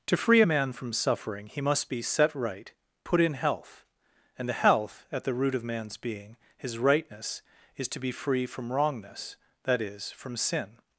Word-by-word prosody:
To -, -, +4 dB
free 230 Hz, -1 st, +7 dB
a 220 Hz, -, +10 dB
man 140 Hz, -5 st, +2 dB
from 120 Hz, -2 st, -8 dB
suffering, 105 Hz, -2 st, -1 dB
he 145 Hz, +6 st, -7 dB
must 145 Hz, +1 st, +2 dB
be 120 Hz, -2 st, -3 dB
set 150 Hz, +5 st, +3 dB
right, 115 Hz, -8 st, -5 dB, 0.3 s
put 175 Hz, -, +2 dB
in 165 Hz, -3 st, +4 dB
health; 130 Hz, -, -3 dB, 0.5 s
and -, -, -5 dB
the -, -, -2 dB
health -, -, +4 dB
at -, -, -4 dB
the 130 Hz, -, 0 dB
root 130 Hz, +1 st, 0 dB
of 120 Hz, -2 st, -2 dB
man's 110 Hz, -2 st, -5 dB
being, 110 Hz, -1 st, -8 dB, 0.2 s
his 120 Hz, -3 st, -6 dB
rightness, 140 Hz, -4 st, +1 dB, 0.4 s
is 135 Hz, -2 st, -3 dB
to 150 Hz, -, -5 dB
be 130 Hz, -1 st, -3 dB
free 130 Hz, -1 st, -1 dB
from 125 Hz, -1 st, -8 dB
wrongness, 135 Hz, -7 st, -2 dB, 0.3 s
that 125 Hz, -2 st, +2 dB
is, 100 Hz, -2 st, -6 dB
from 125 Hz, -2 st, -10 dB
sin. 110 Hz, 0 st, -1 dB
125 Hz, 190 wpm, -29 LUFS, 115-140 Hz, 0.5 s, a